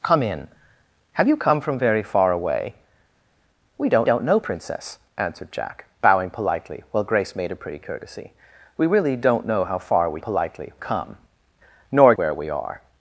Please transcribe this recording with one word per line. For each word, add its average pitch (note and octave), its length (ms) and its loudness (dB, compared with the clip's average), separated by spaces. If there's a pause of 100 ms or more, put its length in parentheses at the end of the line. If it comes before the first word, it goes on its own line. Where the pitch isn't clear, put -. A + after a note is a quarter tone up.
"Come D#3 200 2
in. D#2 240 -6 (640)
Have - 140 2
you D4+ 100 2
come D3+ 240 2
from C#3 160 -4
very A2+ 240 2
far F#2+ 300 2
away?" E2+ 440 -2 (1000)
"We C#4 120 -2
don't A#2 200 4
don't A#2+ 200 2
know, F3 160 2
Princess," - 640 -8 (180)
answered F2 360 -8
Jack, - 320 -10 (160)
bowing F#2+ 280 4
politely, E2+ 640 -6
while G#2 140 0
Grace G2+ 320 -2
made F2+ 160 -6
a F2 80 -12
pretty D2+ 180 -10
courtesy; - 520 -14 (460)
"we D#3+ 80 2
really E3 300 2
don't B2 320 2
know G#2+ 160 0
how F#2 160 -4
far E2+ 300 2
we D#2 100 -6
politely E2+ 640 -4
come, - 340 -6 (760)
nor C3 220 8
where D#2 200 -2
we D2+ 120 -6
are." - 340 -8 (180)